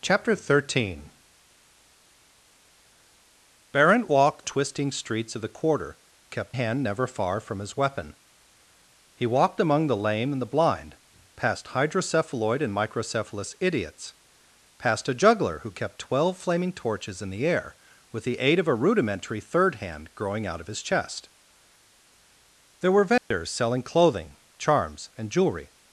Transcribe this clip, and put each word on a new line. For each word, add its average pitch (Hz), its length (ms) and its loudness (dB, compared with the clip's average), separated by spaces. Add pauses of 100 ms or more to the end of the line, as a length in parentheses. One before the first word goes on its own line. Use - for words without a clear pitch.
Chapter 208 320 2
Thirteen 113 760 0 (2500)
Barrent 185 380 4
walked 143 380 4
twisting 139 500 -2
streets 113 460 -6
of 110 40 -6
the 107 60 -6
Quarter, 123 520 -2 (300)
kept - 260 -8
hand 123 340 -2
never 104 240 0
far 98 320 -2
from 98 180 -8
his 101 180 -10
weapon. 135 380 -2 (1040)
He 120 100 0
walked 143 320 2
among 156 300 4
the 117 80 4
lame 107 340 0
and 135 100 -2
the 120 120 -6
blind, 101 420 0 (400)
past - 400 -2
hydrocephaloid 143 880 0
and 110 100 -4
microcephalous 107 880 -4
idiots, 135 540 -4 (680)
past 113 300 0
a 131 60 -2
juggler 156 500 4
who 104 80 -8
kept - 260 -8
twelve 170 380 0
flaming 180 340 -2
torches 104 500 -6
in 95 100 -8
the 104 140 -6
air 151 300 -2 (380)
with - 100 -6
the 123 160 -2
aid 151 220 4
of 165 80 0
a 135 60 4
rudimentary 113 680 0
third 175 360 0
hand 80 380 -12
growing 104 320 -4
out 85 140 -6
of 82 80 -14
his - 120 -10
chest. - 480 -4 (1500)
There 185 140 2
were 202 180 4
vendors 92 400 0
selling 123 320 0
clothing, 107 540 2 (220)
charms, 92 600 0
and 110 100 -8
jewelry. 104 420 0 (220)